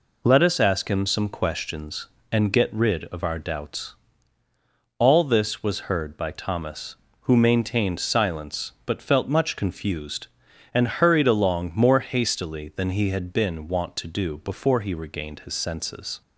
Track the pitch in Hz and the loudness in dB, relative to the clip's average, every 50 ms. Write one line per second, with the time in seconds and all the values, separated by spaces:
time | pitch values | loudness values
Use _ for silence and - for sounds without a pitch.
0 | _ _ _ _ _ 113 127 139 165 180 - - 117 98 95 - - - 104 98 | _ _ _ _ _ 6 6 6 6 4 2 2 2 2 2 0 -2 -2 0 0
1 | 98 - - 107 107 101 - - - 85 80 - - - - 78 76 76 - - | 0 0 0 -2 -2 -4 -2 -2 -2 -2 -2 -4 -8 -8 -8 -8 -8 -10 -10 -12
2 | - _ _ _ _ _ - 107 104 101 98 120 117 - 110 110 113 113 90 78 | -12 _ _ _ _ _ 2 2 2 4 4 2 2 2 0 0 0 2 0 -2
3 | - - - 87 90 82 82 82 78 80 80 76 73 73 - - - - - _ | -4 -8 -8 -6 -4 -4 -4 -4 -6 -6 -6 -6 -8 -10 -12 -12 -12 -12 -16 _
4 | _ _ _ _ _ _ _ _ _ _ _ _ _ _ _ _ _ _ _ _ | _ _ _ _ _ _ _ _ _ _ _ _ _ _ _ _ _ _ _ _
5 | 117 127 151 175 160 139 123 107 104 - - - - 107 95 - - - 95 85 | 6 6 6 6 6 4 2 2 2 0 -6 -4 -4 -4 -4 -4 -4 -2 -2 -2
6 | 78 76 76 - 80 80 78 - - - 92 85 80 78 73 - - - - _ | -2 -6 -6 -6 -6 -6 -6 -6 -6 -4 -4 -4 -4 -8 -10 -12 -14 -16 -18 _
7 | _ _ _ _ _ - 127 120 117 117 120 120 110 - - 117 104 95 90 - | _ _ _ _ _ 2 4 6 6 6 4 2 0 0 -2 -2 0 0 -2 -4
8 | - - - 120 107 95 85 78 76 76 - - - - _ _ _ - 113 - | -4 -2 0 2 2 0 -2 -4 -8 -8 -10 -10 -10 -12 _ _ _ -6 -6 -6
9 | - - 143 131 - 113 147 160 156 - - - 107 92 82 - - 104 90 78 | 0 2 2 2 2 2 0 0 0 0 -4 -2 -2 -2 -2 -2 -4 -4 -2 -2
10 | 73 73 - - - _ _ _ _ _ _ _ - _ - 123 120 117 - - | -6 -8 -10 -12 -12 _ _ _ _ _ _ _ -20 _ 0 0 0 2 2 2
11 | 170 170 165 156 143 127 110 104 104 92 90 85 87 85 82 104 120 123 131 131 | 4 4 4 6 4 4 4 4 4 2 2 0 -2 -4 0 2 4 4 4 4
12 | - - - 127 120 - - - 92 80 78 76 76 78 _ - 92 92 92 104 | 0 -2 -4 -2 -2 -2 -4 -4 -6 -8 -6 -8 -10 -8 _ -2 -2 0 0 0
13 | 104 95 95 95 90 90 - 117 110 92 85 80 78 80 90 90 87 - _ - | 0 0 0 -2 -4 -2 0 0 0 0 -2 -6 -6 -2 -2 -2 -2 -4 _ -10
14 | - 85 80 101 95 82 76 76 _ - 95 - - 135 131 117 101 104 87 80 | -10 -6 -4 -2 -2 -2 -4 -6 _ -8 -8 -2 0 2 2 2 0 -2 -6 -6
15 | 80 76 - 76 76 76 76 - - - - - - 87 82 80 - - - - | -6 -8 -8 -8 -8 -8 -10 -12 -12 -10 -8 -6 -4 -4 -4 -6 -6 -8 -10 -12
16 | - - - - _ _ _ | -12 -12 -12 -12 _ _ _